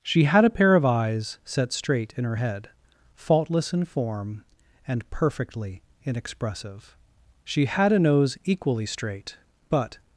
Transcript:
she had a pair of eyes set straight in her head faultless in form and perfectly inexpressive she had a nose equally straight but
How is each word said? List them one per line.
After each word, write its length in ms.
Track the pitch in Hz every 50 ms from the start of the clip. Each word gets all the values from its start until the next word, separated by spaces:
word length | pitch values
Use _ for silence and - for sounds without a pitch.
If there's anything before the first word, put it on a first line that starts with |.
| _
she 200 | - - 170 151
had 200 | 143 165 208 220
a 60 | 226
pair 240 | 226 - 196 190 190
of 120 | 175 139
eyes 520 | 131 120 117 113 110 113 110 107 - - _ _
set 260 | - - 143 127 120
straight 440 | - - - - 139 120 113 - -
in 60 | - 123
her 140 | 117 113
head 320 | 107 127 117 101 101 110 - _ _ _ _ _ _ _ _ _
faultless 560 | _ - - 165 156 156 - 170 165 - -
in 120 | - 175 175
form 600 | - - 143 120 113 110 104 101 104 107 107 - _ _ _ _ _ _ _ _
and 220 | - 127 117 - _
perfectly 720 | - - 160 147 - - 123 - - 117 107 95 95 95 _ _ _ _ _
inexpressive 880 | 135 123 120 - - - _ 123 110 98 - - 101 98 101 - - _ _ _ _ _ _ _ _ _ _ _
she 220 | - - 151 143
had 260 | - - - 196 202
a 80 | 214 196
nose 380 | 165 151 147 143 143 131 - - _
equally 420 | 185 190 - - 143 123 110 107
straight 520 | - - - - 107 98 98 - - - _ _ _ _ _ _ _
but 280 | 165 143 117 107 - - _ _ _